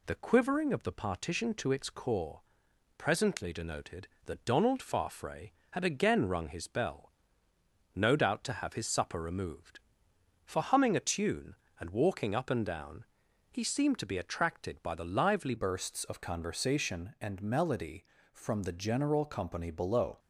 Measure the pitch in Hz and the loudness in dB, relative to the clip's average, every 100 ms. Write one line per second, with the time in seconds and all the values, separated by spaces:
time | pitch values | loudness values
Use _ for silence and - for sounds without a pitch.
0 | - 85 - 240 254 285 302 165 - - | -4 -6 4 4 6 0 0 -2 -2 -4
1 | 104 90 - 175 117 107 131 135 - - | -4 -4 -4 -2 -2 -2 0 0 -2 -6
2 | - 104 78 - _ _ _ _ _ - | -2 -2 -2 -10 _ _ _ _ _ -4
3 | - 165 214 - 90 82 82 76 - 87 | 0 2 2 0 -6 -6 -6 -8 -10 -14
4 | 98 _ - 80 - 131 233 262 - 110 | -14 _ -10 -6 2 4 4 0 -2 -2
5 | 78 - 73 71 98 _ _ - 185 135 | -2 -6 -10 -10 -14 _ _ -4 -2 2
6 | 202 233 101 87 80 82 - 123 104 67 | 4 4 4 0 -2 -8 -6 -2 -2 -6
7 | - _ _ _ _ _ _ _ _ - | -20 _ _ _ _ _ _ _ _ 2
8 | 110 151 110 107 - 104 - - - - | 4 6 4 2 -4 -6 -4 -4 -2 0
9 | - 85 82 92 90 71 - - _ _ | 0 -2 -4 -2 -4 -6 -16 -20 _ _
10 | _ _ _ _ - 160 - 269 262 156 | _ _ _ _ -4 -2 4 6 6 4
11 | - - 208 78 73 - _ - 85 101 | 2 0 0 -2 -8 -18 _ -10 -4 4
12 | 170 - 113 107 - 123 95 80 73 78 | 4 4 0 0 0 0 0 -4 -8 -14
13 | - _ _ _ _ - 226 - 285 247 | -18 _ _ _ _ -6 -2 2 2 2
14 | 101 92 - - 165 - - 73 87 85 | -2 -4 -4 0 0 0 -10 -6 -2 0
15 | 85 104 180 208 - 113 98 92 - - | 2 2 4 2 0 0 0 0 -4 -8
16 | - - - 85 82 - 127 143 - 90 | -8 -8 -4 -4 -4 -2 0 2 0 -4
17 | 90 - 107 95 104 131 175 107 80 82 | -8 -8 -8 -4 -2 0 2 0 -4 -10
18 | _ _ _ - - 107 92 87 104 123 | _ _ _ -10 -2 0 0 -2 0 0
19 | 147 151 151 - 92 87 85 80 90 120 | 2 2 0 -2 -4 -2 -4 -2 2 2
20 | 78 - | 2 -2